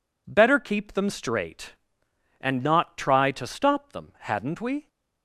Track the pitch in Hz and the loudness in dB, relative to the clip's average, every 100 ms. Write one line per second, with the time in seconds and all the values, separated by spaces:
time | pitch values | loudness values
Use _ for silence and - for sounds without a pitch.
0 | _ _ - 131 233 277 - 208 208 - | _ _ -2 4 6 4 0 -6 -4 -4
1 | 202 - - 113 85 - - _ _ _ | -4 -4 -4 -4 -4 -12 -20 _ _ _
2 | _ _ _ _ 135 131 139 160 - - | _ _ _ _ -4 -2 2 0 0 -6
3 | - 135 135 139 123 - 277 285 _ 90 | 2 4 2 -2 -12 0 2 2 _ -16
4 | 78 _ - 104 117 170 240 285 _ _ | -16 _ -4 -4 -4 -6 -6 -6 _ _
5 | _ _ | _ _